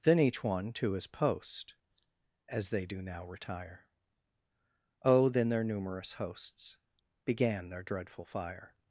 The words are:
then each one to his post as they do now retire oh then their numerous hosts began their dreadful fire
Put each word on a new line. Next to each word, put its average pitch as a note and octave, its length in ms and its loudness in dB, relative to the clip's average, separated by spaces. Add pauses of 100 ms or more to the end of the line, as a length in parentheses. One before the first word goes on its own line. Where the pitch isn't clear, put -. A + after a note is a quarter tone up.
then E3 160 8
each C#3 240 4
one G2+ 300 -2
to G#2 200 0
his F#2+ 140 -4
post - 680 -2 (760)
as A2 200 -2
they G2 160 0
do F#2+ 160 -8
now F2+ 240 -8
retire F2+ 640 -10 (1160)
oh C3 260 8
then B2 200 2
their A#2 140 2
numerous G2 500 -4
hosts - 640 -8 (460)
began A2 460 0
their F2+ 140 -8
dreadful F#2 420 -6
fire F2+ 500 -8 (160)